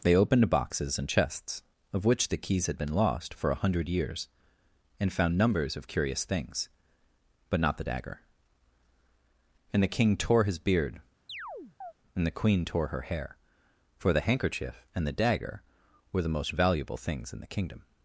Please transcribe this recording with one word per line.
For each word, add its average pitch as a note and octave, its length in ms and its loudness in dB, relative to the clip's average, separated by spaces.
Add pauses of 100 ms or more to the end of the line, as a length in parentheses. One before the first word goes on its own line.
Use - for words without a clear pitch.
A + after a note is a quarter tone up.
They F2 120 6
opened G#2 340 6
boxes C#2+ 480 -2
and C#2 100 -4
chests - 540 -2 (320)
of F#2+ 120 -4
which A#2+ 240 2
the F#2 80 -2
keys F2+ 300 -2
had D2+ 100 -4
been D2+ 160 -4
lost F2+ 400 0
for - 180 0
a C2+ 100 -2
hundred F2 280 0
years, F2 400 -4 (680)
and G2 140 0
found E2+ 260 2
numbers F#2 380 2
of - 140 -12
curious C#2 340 -2
things, - 460 -6 (800)
but F2+ 100 0
not D#2 180 0
the - 60 -8
dagger, - 400 -6 (1500)
and G2 100 6
the F#2+ 120 0
King A2 200 6
tore A#2 300 4
his F#2+ 140 -2
beard, D#2+ 420 0 (1160)
and E2+ 120 2
the - 40 0
Queen F#2+ 340 2
tore D#2 220 -2
her B1+ 140 -6
hair, - 360 -8 (600)
for F2+ 160 2
the D2 80 4
handkerchief - 720 -2
and D#2 140 0
the C#2+ 60 -2
dagger - 500 -2 (480)
were F#2 100 0
the E2 80 0
most D2+ 220 -2
valuable E2+ 460 0
things C2+ 360 -6
in A1 60 -10
the - 80 -14
kingdom. - 380 -6 (180)